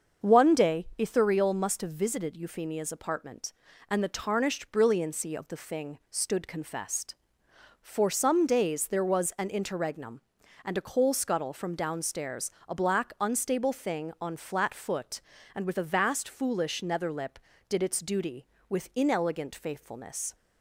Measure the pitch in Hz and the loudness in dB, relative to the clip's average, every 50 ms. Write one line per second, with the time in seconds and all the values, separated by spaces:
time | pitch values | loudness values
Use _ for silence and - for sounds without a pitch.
0 | _ _ _ _ - 202 220 240 262 311 330 269 208 165 160 165 180 - - - | _ _ _ _ 4 8 8 10 10 8 8 8 6 4 4 -2 -6 -8 -4 -4
1 | 226 - - - 220 208 196 196 196 196 190 190 190 196 - - 202 170 156 151 | -4 2 4 4 4 4 4 4 4 2 2 0 -2 -2 -2 -4 -6 -8 -2 -2
2 | 190 226 226 196 175 151 143 160 170 165 - 180 165 160 156 156 156 156 160 - | -2 -2 -2 -4 -6 -6 -6 -8 -12 -10 -6 -6 -6 -4 -4 -6 -6 -8 -10 -8
3 | - - 160 - - 139 127 - - - _ _ _ - - - - _ 208 208 | -6 -6 -6 -4 -6 -14 -14 -12 -14 -14 _ _ _ -20 -20 -20 -6 _ 0 0
4 | 196 185 - - - 208 208 233 254 285 262 - - _ - 214 220 233 214 180 | 0 0 -4 -6 -2 0 2 2 2 0 0 -4 -10 _ 4 6 6 6 6 2
5 | 160 156 151 - - 160 156 151 156 _ 165 - - - 165 156 151 143 147 - | 0 -2 -4 -6 -6 -6 -6 -8 -8 _ -12 -12 -8 -8 -6 -6 -6 -8 -12 -14
6 | _ _ - - - - 208 185 175 - - 156 151 - - 127 98 - - - | _ _ -6 -6 -2 0 0 -2 -2 -4 -10 -10 -8 -8 -8 -8 -6 -4 -6 -6
7 | - - - _ _ _ _ _ _ _ _ - - - - _ _ - - - | -6 -10 -16 _ _ _ _ _ _ _ _ -20 -20 -20 -20 _ _ -8 0 2
8 | 208 190 - - - 262 320 349 339 262 247 247 214 165 156 147 - - 196 190 | 2 2 2 2 4 4 6 6 4 4 4 4 4 2 0 -2 -2 -2 0 0
9 | 190 185 190 185 180 180 - - 185 196 208 202 196 - 196 175 165 156 151 160 | 2 2 2 2 2 0 -2 -4 -4 -2 -2 -2 -2 -2 -2 -2 -2 -4 -4 -6
10 | 135 117 117 131 _ _ _ _ _ _ - - - 202 185 185 - - - 254 | -10 -12 -12 -16 _ _ _ _ _ _ -20 -12 -8 -4 -4 -4 -4 0 2 4
11 | 254 269 269 - - - 175 160 151 131 151 - - 180 175 165 170 156 165 165 | 4 4 4 0 0 0 0 0 0 -4 -6 -6 -6 -4 -2 -2 -2 -2 -2 -2
12 | 160 - - 175 147 135 127 120 - - _ _ - - 185 175 185 180 185 208 | -4 -4 -4 -4 -6 -4 -6 -6 -8 -8 _ _ -10 -10 -2 2 2 4 4 2
13 | 240 - - _ 208 208 247 233 - - 254 254 233 269 262 - - 196 165 151 | 0 -2 -4 _ -2 0 0 -2 0 0 0 2 2 0 -2 -2 -4 -4 -4 -4
14 | 156 160 - _ 170 170 165 160 - - 190 185 196 226 - - - - 180 139 | -4 -8 -8 _ -6 -6 -6 -8 -8 -4 0 0 0 0 -2 -6 -4 -2 -2 -2
15 | 123 _ - - _ - - - - - - 196 196 185 180 196 175 156 180 185 | -4 _ -14 -14 _ -20 -20 -20 -20 -12 -8 -4 -4 -2 -2 -2 -2 0 2 2
16 | 196 226 277 - - - - - 269 254 247 190 - 208 - - 196 175 170 170 | 2 2 0 -2 -6 -8 -6 -4 -2 -2 0 0 -2 -2 -2 -6 -2 -2 -2 0
17 | 175 165 151 147 139 135 _ - _ _ _ _ _ _ 202 180 185 185 - - | -2 -4 -4 -4 -6 -8 _ -16 _ _ _ _ _ _ 0 0 0 0 0 -4
18 | 170 160 202 196 175 160 120 135 - _ _ _ _ _ 196 180 - - _ 247 | -2 -2 -2 -2 -2 -2 -6 -8 -16 _ _ _ _ _ -4 -4 -4 -4 _ 0
19 | 277 294 247 180 170 170 160 165 147 131 - - - 165 147 - _ - 117 123 | 2 2 4 2 2 0 -2 -2 -6 -8 -10 -8 -8 -8 -8 -8 _ -16 -14 -14
20 | 120 80 - - - - - _ _ _ _ _ | -12 -12 -10 -8 -8 -8 -10 _ _ _ _ _